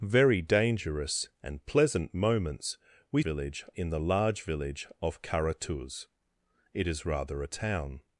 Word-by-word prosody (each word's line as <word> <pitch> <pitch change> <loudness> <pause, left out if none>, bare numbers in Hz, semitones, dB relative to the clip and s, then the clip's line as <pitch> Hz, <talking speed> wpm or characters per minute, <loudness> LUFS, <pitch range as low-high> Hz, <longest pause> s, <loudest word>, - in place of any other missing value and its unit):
Very 120 0 +6
dangerous 90 -6 +2
and 70 +1 -9
pleasant 145 - +4
moments 95 - 0 0.3
we - - +4
village 70 -2 -3
in 85 -3 -5
the 80 -2 -1
large 100 +5 +2
village 70 -2 -5
of - - -3
Karatuz. 80 -1 -3 0.7
It 95 -3 0
is 80 0 -3
rather 70 -3 -3
a - - -4
town. 80 -11 -4
80 Hz, 130 wpm, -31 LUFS, 75-105 Hz, 0.7 s, Very